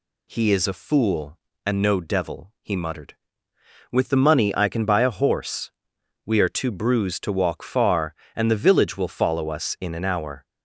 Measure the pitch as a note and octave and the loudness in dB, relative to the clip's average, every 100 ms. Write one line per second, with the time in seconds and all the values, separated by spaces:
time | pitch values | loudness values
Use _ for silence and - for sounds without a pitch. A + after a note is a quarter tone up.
0 | _ _ _ - A2 G2 G2 F#2 - D3 | _ _ _ -2 2 2 0 -6 0 2
1 | A2 E2 D2+ - _ _ - G2 G#2 G2 | 2 0 -4 -14 _ _ -4 0 2 2
2 | D#2+ G2 D#2+ D2+ - _ - F#2+ E2+ D#2 | 0 -2 -2 -10 -12 _ -6 -4 -4 -8
3 | D2 - _ _ _ _ _ - _ B2 | -14 -20 _ _ _ _ _ -20 _ -2
4 | C3 C3+ C#3 D3 G#2 - G#2 A#2 G#2+ G#2 | 2 2 4 4 2 0 -2 0 0 2
5 | B2 G2 C3+ E2+ - - - _ _ _ | 0 0 0 0 -4 -12 -12 _ _ _
6 | _ _ - A2 F2+ - B2+ F#2+ A2 B2 | _ _ 0 2 2 0 -4 -2 0 0
7 | F#2+ - - F#2+ F2+ - - B2+ A2 F2 | 0 -4 -4 0 0 -2 -6 0 2 0
8 | D#2 _ _ - A2+ G#2+ C#3+ F3+ G2 - | -2 _ _ -2 0 2 4 4 2 -2
9 | F2+ - F#2 E2 D#2 D#2 - - F2+ E2 | -6 0 0 0 -4 -6 -8 -8 -6 -4
10 | F#2+ F2+ D2+ C#2+ _ _ | -2 -4 -6 -12 _ _